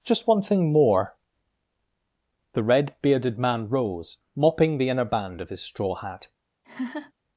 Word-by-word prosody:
"Just 230 Hz, -1 st, 0 dB
one 225 Hz, -3 st, +4 dB
thing 190 Hz, -6 st, +1 dB
more." 150 Hz, -1 st, +4 dB, 1.4 s
The 115 Hz, -, -1 dB
red 135 Hz, +5 st, +2 dB
bearded 130 Hz, -5 st, +2 dB
man 120 Hz, -3 st, -1 dB
rose, 100 Hz, -11 st, -3 dB, 0.2 s
mopping 160 Hz, 0 st, +3 dB
the 130 Hz, -1 st, +1 dB
inner 130 Hz, -1 st, 0 dB
band 95 Hz, -5 st, -4 dB
of -, -, -13 dB
his -, -, -8 dB
straw -, -, -4 dB
hat. -, -, -11 dB
130 Hz, 140 wpm, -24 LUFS, 120-160 Hz, 1.4 s, one